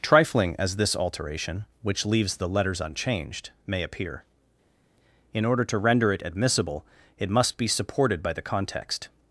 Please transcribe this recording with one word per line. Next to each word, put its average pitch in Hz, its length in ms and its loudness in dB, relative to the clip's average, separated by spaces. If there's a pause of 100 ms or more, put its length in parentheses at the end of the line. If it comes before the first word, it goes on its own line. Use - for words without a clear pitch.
Trifling 123 560 4
as 95 200 -2
this 104 180 0
alteration, 82 680 -6 (180)
which 104 240 -2
leaves 107 300 2
the 90 120 -4
letters 95 320 0
unchanged, 80 680 -6 (160)
may 95 160 -2
appear, 80 400 -8 (1080)
in 110 140 0
order 120 180 2
to 110 140 -2
render 113 340 4
it 95 100 -2
admissible 87 640 0 (320)
it 92 140 -2
must 120 260 2
be 117 100 -2
supported 107 540 0
by 85 120 -2
the 92 100 -6
context. - 680 -6 (220)